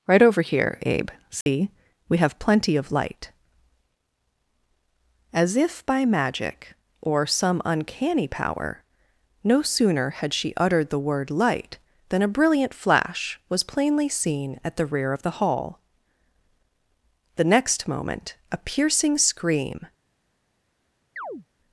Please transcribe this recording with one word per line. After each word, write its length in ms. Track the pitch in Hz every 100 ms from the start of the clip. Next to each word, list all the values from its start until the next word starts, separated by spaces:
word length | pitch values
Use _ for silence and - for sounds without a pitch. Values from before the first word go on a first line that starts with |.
| -
Right 140 | 190
over 200 | 233 202
here, 380 | 165 139 - -
Abe. 260 | - 98 - - _
See, 400 | - 147 135 196 _ _ _ _
we 80 | 170
have 220 | 151 -
plenty 360 | - 214 -
of 160 | 147 135
light" 400 | 143 - - - _ _ _ _ _ _ _ _ _ _ _ _ _ _ _ _ _ _ _ _
As 220 | 165 175
if 300 | 226 330 -
by 200 | - 262
magic, 680 | 262 185 131 - 90 - - - _ _
or 260 | 160 147
some 360 | 147 - 185 175
uncanny 640 | 175 160 156 - 285 330 165
power, 560 | - - - 76 - _ _ _ _ _ _
no 160 | 202 262
sooner 480 | 302 - 214 151 131
had 240 | - 151
she 200 | - - -
uttered 320 | 180 175 151
the 100 | 147
word 300 | 143 143 139
"light" 480 | 151 233 165 - - _ _ _
than 140 | 185
a 120 | 202
brilliant 380 | 208 320 294 262
flash 680 | - 196 156 - - - - _
was 160 | 185
plainly 460 | - - 294 294 285
seen 500 | - 175 143 139 127
at 120 | 165
the 100 | -
rear 280 | 151 147 135
of 100 | 139
the 160 | 175 -
hall. 440 | 196 127 - - _ _ _ _ _ _ _ _ _ _ _ _ _ _ _
The 100 | -
next 420 | 165 226 262 - -
moment 500 | - - - - - _
a 40 | -
piercing 600 | - - 302 - 302 294
scream 680 | - - 170 151 131 - 165 _ _ _ _ _ _ _ _ _ _ _ _ - 762 330 165 _ _